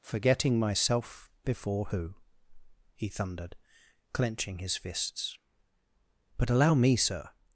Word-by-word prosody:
Forgetting 130 +2 +2
myself 115 +2 +1 0.2
before 105 -5 -3
who?" 90 -2 -6 0.8
he 110 - -5
thundered, 90 -4 -7 0.6
clenching 110 -7 -2
his 95 0 -1
fists. - - -4 1.0
"But 125 - -1
allow 140 +7 +6
me, 130 -2 +6
sir...." 110 - +1
110 Hz, 105 wpm, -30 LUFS, 95-125 Hz, 1.0 s, allow